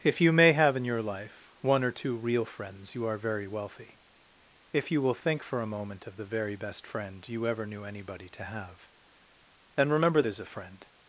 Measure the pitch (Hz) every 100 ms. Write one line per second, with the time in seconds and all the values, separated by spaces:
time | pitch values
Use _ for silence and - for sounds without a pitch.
0 | 156 - 165 165 165 151 151 131 123 117
1 | 107 98 107 - - _ 131 135 127 117
2 | 139 120 117 120 110 - 101 98 98 123
3 | 113 107 110 107 98 104 104 - 113 -
4 | _ _ _ _ _ _ _ 151 - 151
5 | 131 120 165 156 - 123 110 104 101 95
6 | - 98 101 110 104 101 107 - - 113
7 | 101 95 90 113 117 113 107 104 101 104
8 | 98 92 90 - 95 110 92 87 - _
9 | _ _ _ _ _ _ _ - 143 151
10 | 165 156 120 98 90 - 92 95 - _